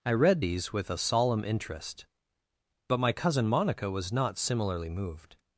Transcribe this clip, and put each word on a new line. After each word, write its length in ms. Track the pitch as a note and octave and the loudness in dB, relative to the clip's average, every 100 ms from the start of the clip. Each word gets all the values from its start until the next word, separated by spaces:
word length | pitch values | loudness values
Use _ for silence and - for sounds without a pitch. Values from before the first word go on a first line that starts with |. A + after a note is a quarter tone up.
I 100 | B2+ | 2
read 280 | A#2 E3 F3+ | 4 4 4
these 340 | F2+ F2+ - | 0 -2 -2
with 180 | G#2 - | -4 -4
a 60 | E2+ | -4
solemn 460 | - A#2 B2 A2+ | 0 2 2 0
interest, 640 | G#2 A2 - D#2 - - - _ _ _ _ _ _ _ _ | 0 -2 -2 -10 -10 -16 -20 _ _ _ _ _ _ _ _
but 140 | B2 | 2
my 100 | B2 | 2
cousin 380 | - F3 C#3 A2 | 2 0 2 2
Monica 420 | B2+ G3+ - G2+ | 2 2 -2 -4
was 220 | F#2+ F2+ | -4 -2
not 260 | A#2+ B2 - | -2 -2 -2
similarly 500 | - A#2+ G2+ F2 E2 | -2 0 0 -2 -4
moved. 500 | F2 F#2+ D#2 - - _ | -4 -6 -8 -16 -20 _